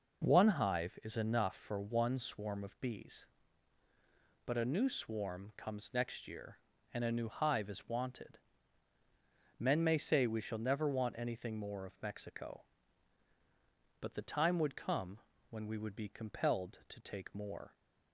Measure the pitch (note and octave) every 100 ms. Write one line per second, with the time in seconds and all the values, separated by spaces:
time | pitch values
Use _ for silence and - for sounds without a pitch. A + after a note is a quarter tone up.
0 | _ _ B2 D#3 G#3+ D3+ G#2 F2 E2+ -
1 | A2 A2+ A2 A#2 G2 - - G2+ G#2 A#2
2 | A#2+ B2+ - - G#2 G2+ G2+ - B2+ G#2+
3 | - - - _ _ _ _ _ _ _
4 | _ _ _ _ - A#2+ A#2 E3 C4 -
5 | - A2 G2 F#2 G2+ - - G#2 - B2
6 | B2+ - - E2+ B1 - _ _ _ A#2+
7 | A#2+ A#2 A2+ - D3+ B2 G#2 G2 - A#2
8 | B2+ - - - _ _ _ _ _ _
9 | _ _ _ _ _ _ A#2+ D#3 E3 D#3+
10 | - D3 B2 A2+ - A2 A#2+ C#3 D3+ C3
11 | B2 A2 A#2+ A2+ A#2 A2 G#2 G2+ F#2+ -
12 | G#2+ - - - - - - _ _ _
13 | _ _ _ _ _ _ _ _ _ _
14 | A2 - - - E3 F3 D3+ - - D3
15 | F#2 G#2 _ _ _ A2 G#2+ A2 G#2+ G2+
16 | G#2 - G#2+ - D3+ A2 F#2 - _ -
17 | - G2+ - G2+ G#2 F#2 - _ _ _
18 | _